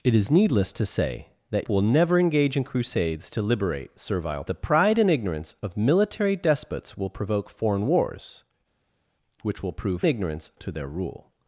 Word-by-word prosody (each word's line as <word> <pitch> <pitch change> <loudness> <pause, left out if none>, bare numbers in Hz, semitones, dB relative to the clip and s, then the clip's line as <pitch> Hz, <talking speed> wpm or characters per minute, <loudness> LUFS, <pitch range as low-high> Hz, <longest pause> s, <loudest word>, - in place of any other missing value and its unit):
It 125 -3 +4
is 105 +1 +3
needless 135 - +4
to 110 - -1
say - - -3 0.2
that - - -1
Will 95 - +2
never 165 - +5
engage 150 -6 +3
in 135 - +1
crusades 120 - -3
to 110 - -2
liberate 100 - -2
servile 75 -6 -4
the - - -3
pride 205 +9 +3
and 205 -4 +5
ignorance 90 - -1
of 95 -4 -6
military 195 - +3
despots 155 -4 -1
will 95 -1 -4
provoke 105 -1 -3
foreign 105 -2 -1
wars, - - -1 1.0
which - - -4
will - - -4
prove 90 -2 -4
ignorance 90 - -1
to - - -9
their 75 -3 -7
rule. 85 +5 -8
110 Hz, 165 wpm, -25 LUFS, 90-150 Hz, 1.0 s, never